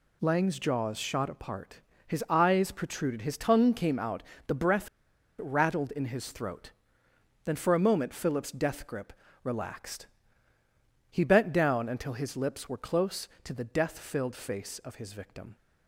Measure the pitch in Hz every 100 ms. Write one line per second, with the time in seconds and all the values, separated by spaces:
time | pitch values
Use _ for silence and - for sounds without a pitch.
0 | _ _ 160 170 190 143 151 123 110 107
1 | - 139 135 - - 98 85 - _ _
2 | - 156 - 160 175 190 190 - 170 -
3 | 143 117 110 - - 226 240 226 170 127
4 | 113 95 - - - 139 170 196 - _
5 | _ _ _ - 151 143 160 165 139 147
6 | 127 127 - - 107 80 - _ _ _
7 | _ _ _ _ - 151 - 170 202 202
8 | 123 - 170 143 - 131 143 - - 110
9 | 101 - - _ 127 113 95 - - -
10 | - _ _ _ _ _ _ _ _ _
11 | _ - 147 196 202 160 151 123 117 127
12 | 151 120 135 131 135 139 - 123 - 170
13 | 190 - - - - 131 120 160 160 -
14 | - 147 127 117 - 101 98 - - -
15 | 107 104 92 - 107 104 _ _